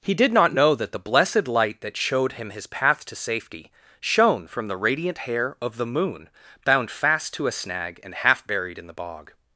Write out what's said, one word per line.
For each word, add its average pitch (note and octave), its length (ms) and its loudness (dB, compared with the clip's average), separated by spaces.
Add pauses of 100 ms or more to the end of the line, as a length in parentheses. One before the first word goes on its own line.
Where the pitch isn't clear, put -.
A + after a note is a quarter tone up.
He G3 140 0
did A3+ 180 4
not G3 200 4
know D3 220 6
that G#2 160 -6
the G#2 80 -8
blessed C#3+ 480 2
light A2+ 340 2
that G#2+ 140 -8
showed C3 380 0
him A2 160 -10
his G2+ 160 -12
path - 400 0
to - 100 -14
safety A2 560 -8 (280)
shone D3+ 480 4
from A2 200 -6
the G2 100 -4
radiant C#3+ 420 0
hair A#2+ 420 -2
of A#2+ 160 -6
the A#2+ 80 -2
Moon, A#2 440 -4 (360)
bound C3 240 4
fast - 460 -2
to D3+ 100 -4
a B2 60 0
snag F2+ 500 -8
and F#2 120 -14
half - 340 2
buried F#2 300 -4
in F2 100 -16
the E2+ 60 -16
bog. E2 420 -12 (220)